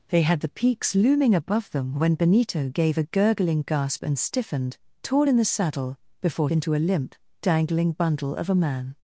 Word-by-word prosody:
They 170 -2 +3
had 165 -1 +2
the 155 - -3
peaks 240 - 0
looming 250 +4 +4
above 200 +5 -1
them 135 -1 -4
when 165 +2 +2
Benito 170 - +2
gave 160 +3 0
a 160 - +2
gurgling 185 -3 +1
gasp 140 -2 -2
and 145 -3 -2
stiffened, 135 - -3 0.3
tall 285 +2 +2
in 265 -3 +4
the 230 - +3
saddle, 140 -11 -2 0.2
before 160 -4 -1
into 160 -1 0
a - - +1
limp, 160 -3 -1 0.3
dangling 165 -1 +1
bundle 150 -4 -2
of - - -5
a 190 - +2
man. 135 -6 -1
165 Hz, 185 wpm, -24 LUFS, 145-195 Hz, 0.3 s, looming